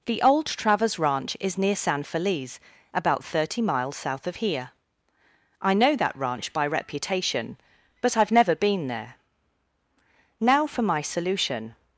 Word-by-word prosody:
"The 230 -2 -2
old 280 +5 +6
Travers 215 0 +2
Ranch 145 -4 0
is 190 0 -3
near 195 +1 +2
San 145 -6 -1
Feliz, 160 -5 -3 0.3
about - - 0
thirty 160 +9 -2
miles 140 - -1
south 135 0 -6
of 180 -1 -5
here. 150 - -3 0.9
I 195 0 +2
know 255 +9 +5
that - - -1
ranch 125 -4 -4
by 150 -2 0
reputation, 160 +4 -2 0.4
but 245 -2 +1
I've 215 -1 +4
never 235 -7 +6
been 200 -4 0
there. 120 -1 -7 1.2
Now 270 +7 +4
for 250 - -3
my 165 -9 +1
solution. 170 - -2
185 Hz, 145 wpm, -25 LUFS, 145-220 Hz, 1.2 s, old